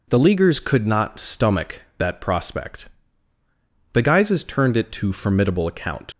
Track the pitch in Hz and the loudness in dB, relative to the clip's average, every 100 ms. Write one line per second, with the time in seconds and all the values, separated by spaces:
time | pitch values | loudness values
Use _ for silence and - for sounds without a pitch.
0 | _ 123 156 196 190 147 - 123 107 107 | _ 4 4 4 2 2 0 0 2 0
1 | 107 - - - 110 92 - - _ _ | -2 -6 -8 0 2 2 -4 -14 _ _
2 | 87 - - 92 - - - - - _ | -4 -4 -4 -2 -4 -10 -12 -18 -20 _
3 | _ _ _ _ _ _ _ _ _ 120 | _ _ _ _ _ _ _ _ _ 0
4 | 120 170 208 180 - - 131 113 - - | 2 2 2 -2 -2 0 0 0 -2 -4
5 | 101 95 104 98 101 90 85 - - 73 | -6 -2 0 2 2 0 -4 -6 -10 -10
6 | - | -12